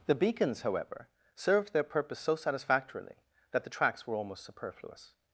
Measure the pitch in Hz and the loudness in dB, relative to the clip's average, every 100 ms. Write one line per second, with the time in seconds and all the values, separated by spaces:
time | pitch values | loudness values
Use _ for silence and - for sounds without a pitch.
0 | - 135 202 226 175 110 113 92 - - | 2 2 2 2 0 0 -2 -2 -4 -12
1 | - _ _ - - 202 202 156 - 156 | -16 _ _ -4 2 2 4 -2 2 -2
2 | 147 123 - 156 151 139 - 135 - 98 | -2 -4 0 0 0 -2 2 2 2 -12
3 | - - _ _ _ 127 - - 135 - | -12 -18 _ _ _ -2 -2 0 0 0
4 | - 107 101 95 - - 101 - - - | -6 -4 -4 -10 -14 -10 -10 -10 -18 -18
5 | - _ _ | -20 _ _